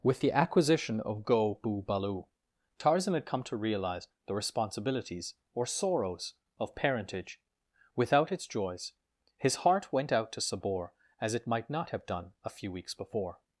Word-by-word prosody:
With 130 +1 +4
the 140 - +4
acquisition 160 - +5
of 105 0 -4
Go 105 -2 +4
bu 105 -3 -2
balu, 100 -1 -2 0.5
Tarzan 180 +5 +4
had 160 - -1
come 130 - -1
to - - -5
realize 100 -5 -1 0.2
the - - -4
responsibilities 105 -3 -2 0.2
or 120 +1 -1
sorrows 120 - 0 0.3
of - - -4
parentage, - - -1 0.6
without 145 +7 +5
its 180 -1 -3
joys. 90 -1 -4 0.4
His 135 -1 +3
heart 185 -1 +4
went 135 +2 +1
out 110 0 +3
to - - -6
Sabor 95 -2 -1 0.3
as 110 +1 0
it 120 - -3
might 115 -1 -1
not 160 +3 -3
have - - -5
done 90 0 -5
a - - -5
few 100 - -8
weeks 90 -1 -7
before. - - -5
110 Hz, 165 wpm, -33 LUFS, 100-145 Hz, 0.6 s, acquisition